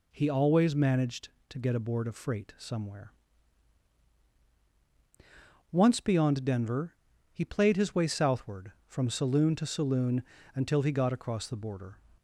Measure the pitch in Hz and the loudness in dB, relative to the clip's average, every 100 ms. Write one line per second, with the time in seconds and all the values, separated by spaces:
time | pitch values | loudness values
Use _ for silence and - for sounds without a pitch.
0 | _ - 147 135 147 160 165 147 139 131 | _ -4 -2 2 4 4 4 2 2 2
1 | 123 - - _ _ 131 123 120 110 117 | 0 -6 -16 _ _ -6 -2 -2 -2 -4
2 | 113 - - 107 101 - - 117 101 101 | -4 -8 -6 -6 -8 -18 -10 -8 -8 -12
3 | 104 _ _ _ _ _ _ _ _ _ | -20 _ _ _ _ _ _ _ _ _
4 | _ _ _ _ _ _ _ _ _ _ | _ _ _ _ _ _ _ _ _ _
5 | _ _ - - - _ _ 165 226 - | _ _ -20 -20 -20 _ _ 4 6 4
6 | - 175 151 139 131 123 113 127 170 _ | 2 2 4 2 0 0 0 -4 -6 _
7 | _ _ _ - 170 - 208 196 202 180 | _ _ _ -8 -6 2 2 2 0 0
8 | 165 - 147 127 - 98 101 _ _ - | -2 2 0 0 -6 -14 -16 _ _ -4
9 | 123 - 135 143 156 160 156 - 139 131 | -2 0 2 4 4 2 -4 -4 0 0
10 | 123 123 - - - 131 127 147 139 135 | 0 -2 -4 -20 -12 -6 0 0 0 0
11 | 127 127 - 110 - 110 107 98 95 104 | 0 -2 -6 -6 -6 -8 -8 -10 -14 -18
12 | _ _ | _ _